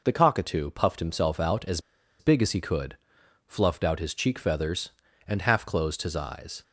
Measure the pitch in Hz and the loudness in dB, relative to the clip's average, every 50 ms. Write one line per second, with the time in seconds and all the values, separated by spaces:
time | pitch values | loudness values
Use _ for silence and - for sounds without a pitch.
0 | _ 131 - - 170 156 - - 90 - - 82 73 73 - - - 95 - - | _ 0 4 6 4 6 6 2 -4 -2 -2 -2 -4 -4 -2 0 0 0 2 0
1 | 87 82 - - 85 80 80 - 82 80 95 113 - - 90 85 - _ _ _ | -6 -6 -2 0 0 0 0 0 0 0 0 -2 -2 -6 -6 -6 -6 _ _ _
2 | _ _ _ _ _ 156 156 127 110 - - 95 - - 90 73 67 67 - _ | _ _ _ _ _ 4 4 4 4 0 0 -4 -2 -2 -2 -2 -2 -6 -12 _
3 | _ _ _ _ _ _ _ _ _ _ - - 101 90 85 - - 82 80 82 | _ _ _ _ _ _ _ _ _ _ 0 2 2 2 4 2 0 0 0 0
4 | 85 80 - - - 127 127 - - - 78 73 78 78 87 - - - _ _ | -4 -6 -6 -2 -2 -2 -2 0 -2 -2 0 0 -2 -2 -2 -4 -6 -12 _ _
5 | _ _ _ _ _ - 107 98 87 120 113 107 - - - 85 80 78 80 - | _ _ _ _ _ -4 -4 0 2 2 2 2 0 -2 -2 0 0 0 -4 -4
6 | - 87 80 78 73 - - - - - - - _ _ | -6 -4 -4 -4 -6 -6 -10 -12 -14 -14 -16 -16 _ _